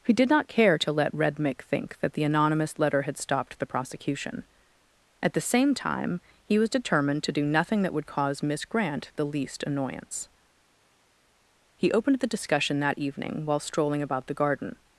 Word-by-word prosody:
He 240 - +6
did 255 +3 +4
not 300 -1 +5
care 205 -8 +6
to 150 - +2
let 150 -1 +1
Red 150 -1 +1
Mick 145 -3 -2
think - - -4
that - - -1
the 150 - -1
anonymous 155 +1 +2
letter 145 -2 +3
had - - -6
stopped - - -3
the - - -2
prosecution; 130 +3 -5 0.8
at - - +2
the 165 -1 -1
same 265 +3 +4
time, 175 -6 -3 0.2
he 210 - +2
was 220 0 +3
determined 150 - +1
to - - -1
do 150 -1 0
nothing 165 +8 +2
that 180 - -1
would 150 0 -3
cause 140 -1 -2
Miss 150 0 -2
Grant 205 -11 -2
the 150 - -1
least 145 -3 -5
annoyance. 140 -3 -5 1.5
He - - +2
opened 250 +5 +3
the 245 -4 -1
discussion 145 -6 +1
that 145 -1 +1
evening 145 +1 -5
while 145 -1 +1
strolling 145 -1 -1
about 130 -2 -3
the 145 0 -7
garden. 145 -2 -1
150 Hz, 185 wpm, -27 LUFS, 145-195 Hz, 1.5 s, He